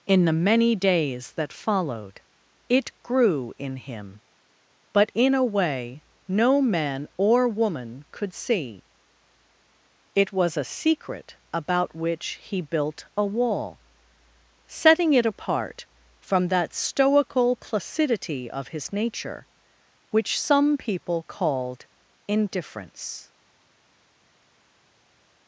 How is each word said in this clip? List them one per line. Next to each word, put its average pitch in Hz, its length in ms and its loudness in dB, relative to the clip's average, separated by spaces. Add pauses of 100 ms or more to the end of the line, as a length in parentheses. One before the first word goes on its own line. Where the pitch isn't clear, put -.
In 185 180 6
the 160 80 4
many 226 420 4
days 160 580 0
that 151 200 -4
followed, 135 680 -4 (480)
it 254 220 2 (120)
grew 185 560 2
in 135 180 -6
him, 104 440 -12 (720)
but 208 200 4
in 262 220 2
a 262 100 2
way 147 560 -2 (260)
no 240 320 4
man 151 480 0 (100)
or 240 300 4
woman 151 640 -2
could 196 220 -6
see. 127 500 -4 (1300)
It 196 180 2
was 180 240 0
a 143 60 -2
secret - 720 -4 (160)
about 180 400 0
which 165 480 -4
he 190 200 -4
built 151 440 -4 (100)
a 208 100 0
wall, 202 540 -2 (880)
setting 320 480 4
it 233 140 4
apart - 580 -4 (340)
from 185 280 0
that 175 260 0
stoical 269 840 2
placidity 196 920 -2
of 135 200 -8
his - 220 -8
nature 202 540 -6 (640)
which - 300 0
some 294 380 4
people 175 500 -4
called 127 580 -2 (420)
indifference. - 1040 -6 (2250)